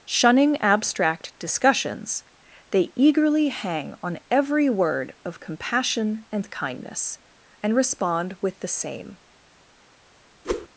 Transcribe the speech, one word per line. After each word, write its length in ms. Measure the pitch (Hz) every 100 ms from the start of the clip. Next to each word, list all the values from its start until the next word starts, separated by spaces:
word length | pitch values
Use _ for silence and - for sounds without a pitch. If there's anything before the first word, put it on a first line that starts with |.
Shunning 540 | - - 240 247 285 294
abstract 760 | 208 214 214 - 165 160 - _
discussions, 840 | - - 269 247 127 104 - - _ _ - - _
they 200 | 196 -
eagerly 540 | - 285 302 302 302 294
hang 460 | 226 196 156 139 -
on 180 | 175 170 -
every 400 | 262 285 302 285
word 440 | 202 165 135 131 -
of 160 | 180 -
compassion 880 | - 156 - 240 254 - 214 220 -
and 180 | 208 196
kindness, 720 | - 139 127 - - - - _ _ _ _
and 140 | 214
respond 600 | 233 254 - 185 165 180 185
with 180 | 190 -
the 80 | 190
same. 520 | - 147 135 - 196 _ _ _ _ _ _ _ _ _ _ _ _ - - -